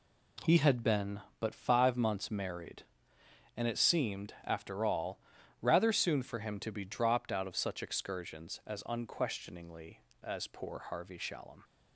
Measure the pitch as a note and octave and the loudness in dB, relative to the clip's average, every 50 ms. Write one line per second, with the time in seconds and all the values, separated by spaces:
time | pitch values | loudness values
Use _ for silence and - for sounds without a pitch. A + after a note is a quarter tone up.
0 | _ _ _ _ _ _ _ - - - E3+ D#3+ C3+ D3+ C3 A#2+ A2+ B2 G#2+ G#2 | _ _ _ _ _ _ _ -2 4 6 6 8 8 6 4 6 2 2 2 2
1 | G2+ G2+ G2+ G2 - - _ _ - A2 - - - - B2 B2 B2+ C3 B2 B2 | 0 -2 -4 -6 -10 -16 _ _ -2 -2 -2 -2 2 4 6 6 6 4 4 4
2 | A#2 A2 G#2+ G2 - - A2 G2+ G2 F#2 F2 F2 E2+ - - - - _ _ _ | 2 2 2 0 -2 -4 -2 -2 -2 -4 -4 -6 -8 -10 -12 -16 -18 _ _ _
3 | _ _ _ _ - - - - - _ _ - A#2+ A#2+ G#2+ - - - - E3+ | _ _ _ _ -20 -20 -20 -20 -20 _ _ -2 -2 0 2 2 4 4 4 4
4 | C3+ G#2+ G2 G2 G2+ G#2 - - - - A2+ - - - G2 G2 A2 G#2+ F#2 E2 | 2 2 0 -4 -6 -8 -10 -10 -2 -2 -2 -2 -2 -6 -2 0 2 2 2 2
5 | E2 F#2 G2 _ _ - - - - - _ _ - A#2+ C#3 F#3 G#3+ A3+ G#3+ - | 0 -2 -6 _ _ -20 -20 -20 -20 -20 _ _ 4 6 6 6 6 4 2 2
6 | - F3 D3+ C3+ A#2+ - - A2 G#2+ A2 G#2 G2 - A2+ G2+ G#2 G2 F#2+ - - | 2 2 2 2 0 -2 -6 -6 -4 -4 -4 -4 -6 -4 -4 -4 -6 -6 -2 2
7 | A#2+ A2+ A#2+ A#2+ - - A2 F#2+ F#2+ F#2+ - - - A2 - - - - - - | 4 4 4 2 0 -2 -2 -2 -2 -2 -4 -2 -2 -2 -2 -4 -6 -4 -4 -4
8 | - - F#2+ F2+ F2 - - D#2+ E2 E2 - - _ A2 G#2+ G2+ - - A#2 A#2 | -2 -2 -4 -4 -4 -6 -10 -10 -8 -10 -10 -10 _ -8 -8 -6 -4 -4 -4 -4
9 | A#2 - - - B2+ A2+ - - - - F2+ F2 E2+ E2+ E2 E2 D#2+ F2+ A2 - | -4 -6 -2 -2 -2 -2 -2 -8 -8 -10 -12 -12 -12 -12 -12 -12 -12 -14 -16 -18
10 | _ _ _ _ - G#2+ G2+ F#2 - - - - - E2+ E2+ E2 - - F2 F2 | _ _ _ _ -8 -6 -4 -4 -6 -8 -8 -8 -8 -6 -6 -8 -6 -6 -8 -8
11 | F2 G2+ F2+ E2+ - - - B1+ - - C#2+ F#2 - _ _ _ _ _ _ | -6 -10 -10 -8 -6 -8 -6 -8 -12 -14 -16 -18 -20 _ _ _ _ _ _